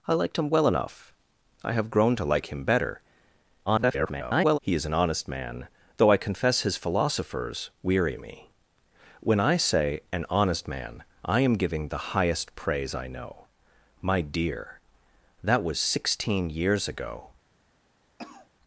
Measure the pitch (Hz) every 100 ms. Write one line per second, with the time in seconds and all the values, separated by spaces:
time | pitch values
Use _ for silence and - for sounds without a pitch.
0 | - 165 175 - 151 156 147 78 - -
1 | - _ _ _ _ _ - 117 110 107
2 | 110 120 76 73 - 73 67 123 58 -
3 | _ _ _ _ _ _ - 220 - -
4 | - - - 139 165 151 - 82 76 78
5 | 87 78 - 67 62 60 - _ _ -
6 | 107 101 - 95 127 120 104 - 85 95
7 | 143 - - 65 60 57 - _ 92 92
8 | 80 57 - - - _ _ _ _ _
9 | - - - 104 113 175 - 82 73 73
10 | _ 87 - 92 98 82 - 67 57 58
11 | - _ - 110 135 107 90 80 76 73
12 | - 98 87 82 - - - 73 67 64
13 | 65 - 120 - - _ _ _ _ _
14 | 92 95 76 80 82 60 - - _ _
15 | _ _ _ _ 95 120 85 73 - -
16 | - - - 98 85 78 90 104 - 65
17 | 58 55 - _ _ _ _ _ _ _
18 | _ _ - 807 - _